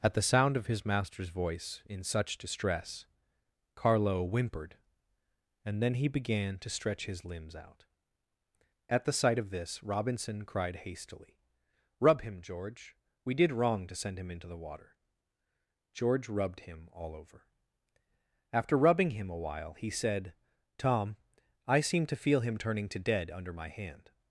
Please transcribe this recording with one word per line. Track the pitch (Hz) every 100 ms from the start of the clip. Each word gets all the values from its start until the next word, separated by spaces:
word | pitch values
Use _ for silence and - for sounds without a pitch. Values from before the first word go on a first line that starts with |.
At | 110
the | -
sound | - 127 139 135
of |
his | 110 110
master's | 104 101 101 - 90
voice | 90 87 85 - -
in | - 98
such | 92 107 104 -
distress, | - - 101 85 - - - _ _ _ _ _ _
Carlo | - 117 110 104 92 90
whimpered, | 113 123 78 78 - _ _ _ _ _ _ _ _
and | 107 104
then | 120
he | 123 143
began | 139 120 107 98 98
to | -
stretch | - 110 101
his | - 90
limbs | 87 85 80
out. | 80 - - _ _ _ _ _ _ _ _ _ _ -
At | 123
the | -
sight | - 131 117
of | 101
this | 92 85 -
Robinson | 104 101 110 123 - 104
cried | 104 101 90 85 95
hastily: | 85 - - - _ _ _ _ _ _ _
"Rub | 139 147
him, | 113 95
George; | 85 90 98 120 - _ _ _
we | 131
did | 135 175
wrong | 120 120 107
to | 90
send | 92 101 92
him | 90
into | 85 87
the | 85
water." | 80 76 - _ _ _ _ _ _ _ _ _ _
George | - 120 131 123
rubbed | 104 95 90
him | - 82 82
all | 85 82
over. | 78 78 - _ _ _ _ _ _ _ _ _ _ _
After | 117 -
rubbing | 143 156 170 180
him | 110 95
a | 85
while, | 80 78 80
he | - 110
said: | - 117 101 92 - _ _ _ -
"Tom, | 131 120 104 107 _ _ _ _ -
I | 139
seem | - 175 160
to | 143
feel | 143 143
him | 117 110
turning | 113 107 101
to | 101
dead | 92 107 82
under | 87 90
my | 82 80
hand." | - 92 71 - _ _